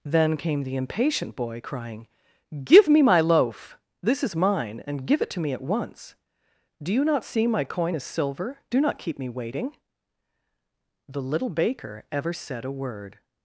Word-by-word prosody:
Then 155 +1 +2
came 150 -2 -2
the 130 0 -6
Impatient 225 - -1
Boy, 120 -2 -6
crying: 115 -4 -9 0.6
"Give 365 +3 +10
me 300 0 +7
my 185 -11 +7
loaf. 160 -8 +1 0.2
This 245 +8 0
is 180 - -2
mine, 165 - 0
and 145 -2 -6
give 300 - +2
it - - -1
to 180 - -5
me 150 -4 -2
at 130 - -5
once. 200 - -5 0.7
Do 180 +7 -3
you 270 +4 +3
not 295 -6 +1
see 225 0 0
my 225 -2 +1
coin 170 -1 -2
is 155 -5 -4
silver? 170 - -4
Do 250 - +2
not 295 +1 +1
keep 165 -5 -6
me 130 -2 -6
waiting." 125 - -6 1.3
The 140 0 -6
Little 155 - -2
Baker 165 - -3
ever 165 +4 -3
said 130 -7 -8
a 135 - -4
word. 120 -8 -9
155 Hz, 180 wpm, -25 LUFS, -, 1.3 s, Give